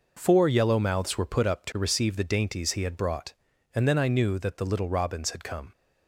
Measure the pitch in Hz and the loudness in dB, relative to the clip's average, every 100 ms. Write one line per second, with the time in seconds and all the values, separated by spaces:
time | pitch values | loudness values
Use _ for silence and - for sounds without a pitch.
0 | _ - - 180 170 117 113 113 104 92 | _ -4 4 6 6 4 4 2 2 0
1 | 92 - 90 - 107 90 - 98 95 - | -2 -4 -2 0 0 -2 -4 -4 -2 0
2 | 110 95 92 104 104 92 82 - 92 87 | -2 -2 -2 -2 -2 -4 -4 -4 -4 -2
3 | 92 80 - _ _ _ _ 120 127 147 | -4 -4 -10 _ _ _ _ 0 2 2
4 | 131 123 110 95 95 - 95 101 90 90 | 2 2 2 0 -4 -4 -2 -2 0 0
5 | 87 80 78 - - 80 73 _ _ _ | -2 -4 -8 -10 -10 -10 -12 _ _ _